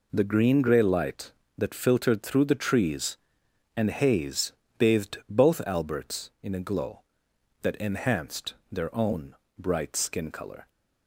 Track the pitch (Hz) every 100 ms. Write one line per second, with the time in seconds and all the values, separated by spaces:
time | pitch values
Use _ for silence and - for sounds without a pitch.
0 | _ 104 101 107 120 139 120 120 101 90
1 | 71 - - _ _ - 104 - 127 123
2 | - 107 - 135 143 143 - 127 85 71
3 | - - _ _ _ _ _ - 107 -
4 | 139 101 71 65 - _ _ _ 113 110
5 | 101 - _ 107 143 165 - 90 78 73
6 | - - - _ 104 92 92 95 62 -
7 | _ _ _ _ _ _ 98 - 107 98
8 | 131 101 69 - - - _ 90 82 117
9 | 107 87 69 - _ - 92 85 73 -
10 | - - 80 - 50 - - _ _ _